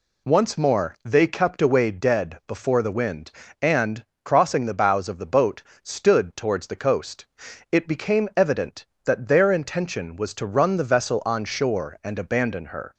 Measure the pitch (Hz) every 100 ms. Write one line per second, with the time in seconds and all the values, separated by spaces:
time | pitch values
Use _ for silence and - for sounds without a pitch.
0 | _ _ 127 165 226 - 151 110 82 -
1 | 113 143 160 - 180 - 143 131 117 95
2 | 127 113 85 - - 104 - 123 107 98
3 | 117 78 76 - - _ 151 147 110 110
4 | _ _ - 139 139 156 117 101 104 98
5 | 95 87 85 131 113 - _ - - -
6 | 202 165 90 - 110 95 - - 139 98
7 | - - - _ - - _ 165 165 151
8 | - 214 214 - 165 110 82 - - _
9 | - 127 117 147 196 180 143 175 175 -
10 | 82 85 104 - 107 113 175 190 127 123
11 | - 117 110 113 104 - 135 101 76 -
12 | 104 104 87 120 123 95 78 80 -